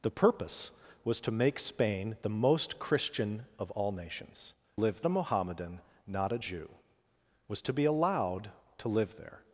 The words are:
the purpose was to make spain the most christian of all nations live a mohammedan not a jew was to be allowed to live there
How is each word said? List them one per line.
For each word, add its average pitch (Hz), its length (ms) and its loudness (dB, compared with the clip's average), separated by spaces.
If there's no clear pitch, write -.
the 113 100 0
purpose - 600 2
was 117 180 0
to 117 100 0
make 120 280 2
spain 107 600 0
the 123 80 -2
most 123 500 2
christian 113 680 0
of 95 120 -4
all 104 200 0
nations - 640 -10
live 107 300 2
a 170 40 4
mohammedan 90 720 -2
not 98 280 0
a 120 60 -2
jew 90 340 -8
was 104 140 -6
to - 100 -2
be 143 120 2
allowed 147 680 2
to - 100 -4
live 107 280 2
there - 260 -16